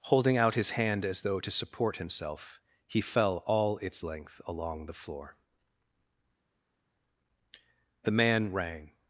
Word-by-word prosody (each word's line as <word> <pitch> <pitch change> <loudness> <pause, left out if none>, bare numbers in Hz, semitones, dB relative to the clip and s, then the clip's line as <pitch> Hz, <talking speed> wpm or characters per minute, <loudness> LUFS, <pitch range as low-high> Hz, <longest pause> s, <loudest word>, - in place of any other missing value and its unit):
Holding 130 -1 +4
out 115 -1 +3
his 110 -4 +2
hand 105 -3 -1
as 95 0 0
though 95 -1 -2
to - - -5
support - - +1
himself, 75 0 0 0.3
he 110 - -1
fell 100 -5 0
all 105 -1 +1
its 95 - -1
length 80 -2 -11
along 80 -2 -8
the 85 - -13
floor. - - -13 2.7
The - - -1
man 110 -2 +3
rang. 85 -5 -6
100 Hz, 130 wpm, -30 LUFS, 85-110 Hz, 2.7 s, Holding